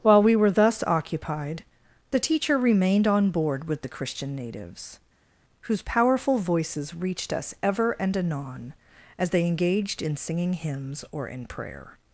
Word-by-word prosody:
While 210 -2 +8
we 225 +1 +7
were 210 -2 +5
thus 220 +3 +4
occupied, 155 -1 -3 0.5
the 265 - +2
teacher 310 0 +2
remained 210 -4 +4
on 205 -1 +4
board 155 -4 -2
with 155 -2 -4
the 130 - -7
Christian 135 +1 -7
natives, 110 -8 -11 0.6
whose 215 -4 -2
powerful 255 +2 +2
voices 165 -5 -2
reached 185 +1 -5
us - - -5
ever 230 +4 +1
and 190 0 -1
anon 140 -7 -5 0.4
as 180 -1 -1
they 170 -1 +2
engaged 180 +5 0
in 155 -2 -3
singing 175 +4 -2
hymns 140 -3 -7
or 140 -5 -6
in 125 0 -10
prayer. - - -12
175 Hz, 155 wpm, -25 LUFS, 150-210 Hz, 0.6 s, While